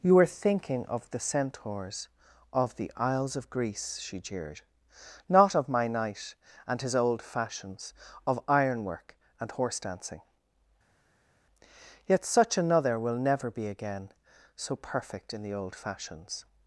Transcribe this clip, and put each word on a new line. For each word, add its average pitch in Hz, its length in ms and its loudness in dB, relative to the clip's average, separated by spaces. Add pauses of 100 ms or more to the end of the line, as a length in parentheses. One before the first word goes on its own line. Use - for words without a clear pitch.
'You 185 140 8
are 180 80 10
thinking 175 600 -2
of - 240 -6
the - 80 -6
centaurs 107 880 -4 (420)
of 127 240 0
the - 220 -6
Isles 131 380 0
of 131 160 -8
Greece,' 117 480 -4
she - 200 -10
jeered, 82 420 -10 (680)
'not 190 240 8
of 147 160 2
my 120 180 2
knight 113 460 -4 (320)
and 123 160 -4
his 127 140 -4
old 120 260 2
fashions - 720 -8 (320)
of 127 220 0
ironwork 123 680 0 (240)
and 113 120 -6
horse 123 280 -2
dancing. 90 440 -10 (1800)
Yet 190 200 4
such 226 320 4
another 160 420 4
will 117 160 0
never 135 340 0
be 110 180 -6
again, 98 440 -8 (440)
so - 200 -6
perfect - 560 -8
in 107 100 -10
the 101 120 -8
old 95 200 -6
fashions.' - 680 -12 (240)